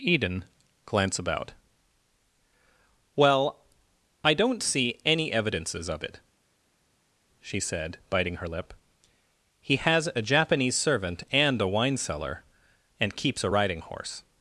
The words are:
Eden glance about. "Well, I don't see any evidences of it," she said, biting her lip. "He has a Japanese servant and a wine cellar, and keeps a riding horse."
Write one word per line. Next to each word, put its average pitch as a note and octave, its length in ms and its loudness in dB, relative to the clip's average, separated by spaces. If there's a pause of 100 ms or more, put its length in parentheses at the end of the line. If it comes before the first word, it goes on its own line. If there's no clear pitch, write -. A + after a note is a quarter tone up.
Eden B2 440 0 (400)
glance G2 340 0
about. F2 340 -4 (1600)
"Well, C#3 500 4 (580)
I D#3 100 6
don't A3 300 2
see B2 420 0
any D#3+ 260 0
evidences F2 580 -2
of D#2 140 -6
it," - 160 -12 (1200)
she - 180 -6
said, E2 400 -6 (100)
biting F2+ 280 0
her F2+ 100 -8
lip. E2+ 300 -8 (840)
"He - 160 2
has E3 380 2
a A#2+ 80 -2
Japanese C3+ 540 2
servant F#2+ 540 -2
and C3+ 300 2
a G2 80 2
wine A#2 280 0
cellar, D2+ 480 -6 (560)
and G2+ 160 0
keeps - 280 -2
a G2 60 0
riding F#2+ 320 0
horse." - 420 -12 (180)